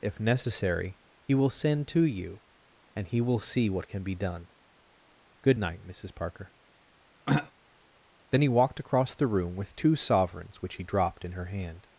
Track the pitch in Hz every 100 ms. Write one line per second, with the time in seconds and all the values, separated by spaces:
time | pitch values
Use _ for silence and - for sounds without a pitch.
0 | 107 - 110 127 120 - 95 85 92 -
1 | _ _ - 135 135 - 151 147 143 165
2 | 160 98 90 87 _ _ _ _ _ -
3 | 98 120 120 120 - 127 110 92 - 101
4 | 95 92 95 87 85 _ _ _ _ _
5 | _ _ _ _ 135 113 90 87 87 -
6 | 95 - 85 - 98 _ _ _ _ _
7 | _ _ - - - _ _ _ _ _
8 | _ _ _ 131 147 120 123 - - 127
9 | 131 - 131 101 87 90 98 - 156 156
10 | - 104 92 87 87 - 92 - 90 98
11 | 87 - 87 90 90 98 87 85 -